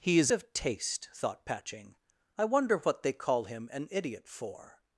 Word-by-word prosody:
"He 175 -3 +6
is 165 - +8
of 235 0 +1
taste," 475 -1 -1
thought - - -4
Patching. - - -7 0.4
"I 215 - +3
wonder 255 -3 +4
what 155 - 0
they 135 - +3
call 120 -3 +1
him 115 0 -10
an 140 +2 -5
idiot 195 0 -4
for?" 485 +1 -11
195 Hz, 180 wpm, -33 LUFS, -, 0.4 s, is